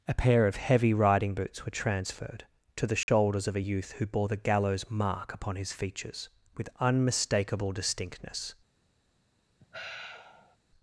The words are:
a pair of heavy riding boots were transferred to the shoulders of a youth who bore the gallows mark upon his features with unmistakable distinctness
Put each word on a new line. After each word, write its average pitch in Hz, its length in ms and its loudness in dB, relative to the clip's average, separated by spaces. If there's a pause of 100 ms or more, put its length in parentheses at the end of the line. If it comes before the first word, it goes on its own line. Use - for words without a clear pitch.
a 143 80 -2
pair 117 320 6
of 98 80 2
heavy 117 400 4
riding 101 400 4
boots - 280 -6
were 110 80 -8
transferred - 760 -4 (300)
to - 120 -2
the 110 80 0
shoulders 101 520 4
of 98 80 -2
a 101 60 0
youth 98 380 -4
who 110 80 -2
bore 104 240 -2
the 104 80 -2
gallows 101 520 0
mark 101 440 -4
upon - 240 -6
his 95 160 -8
features - 560 -8 (260)
with - 220 -8
unmistakable 113 960 0
distinctness - 840 -8 (2250)